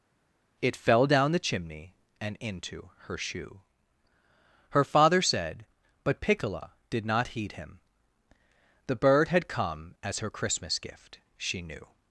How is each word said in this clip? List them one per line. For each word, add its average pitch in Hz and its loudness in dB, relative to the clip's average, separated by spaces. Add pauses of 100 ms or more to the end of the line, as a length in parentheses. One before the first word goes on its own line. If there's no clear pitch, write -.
(600)
"It 127 0
fell 123 6
down 143 4
the 175 0
chimney 82 -6 (240)
and 104 -8
into 87 -10 (160)
her 90 -6
shoe!" - -10 (1080)
her 143 4
father 160 6
said; 98 -2 (380)
but - -2
Piccola 110 -2 (160)
did 113 -4
not 110 0
heed 107 -8
him. 92 -16 (1080)
The 131 0
bird 139 6
had 175 2
come 85 -6
as 101 -6
her 107 -6
Christmas - -4
gift, - -16 (180)
she - -6
knew. 80 -14 (240)